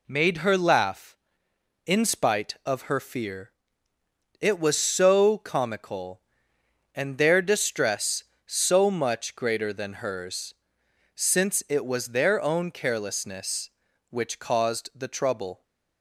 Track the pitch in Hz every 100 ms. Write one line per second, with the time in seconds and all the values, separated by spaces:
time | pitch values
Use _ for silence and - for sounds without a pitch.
0 | - 139 170 160 185 190 170 139 98 95
1 | - _ _ _ _ _ _ _ - 202
2 | 220 - 131 107 107 - - 131 - 135
3 | - 131 104 95 95 _ _ _ _ _
4 | _ _ _ _ 196 185 156 147 - -
5 | 185 196 208 214 - 147 120 107 - 98
6 | 90 92 _ _ _ _ _ _ _ -
7 | 139 131 151 180 180 208 - - 123 104
8 | - - - _ - - - 180 202 185
9 | 131 113 - - 120 110 107 98 101 101
10 | 113 95 90 - - _ _ _ _ _
11 | _ - - 180 196 - - 147 120 123
12 | 120 120 165 208 147 165 175 - 135 113
13 | 101 - 101 95 - - - _ _ _
14 | _ 120 113 - - 120 113 113 - 123
15 | 127 - 135 117 95 90 _ _ _ _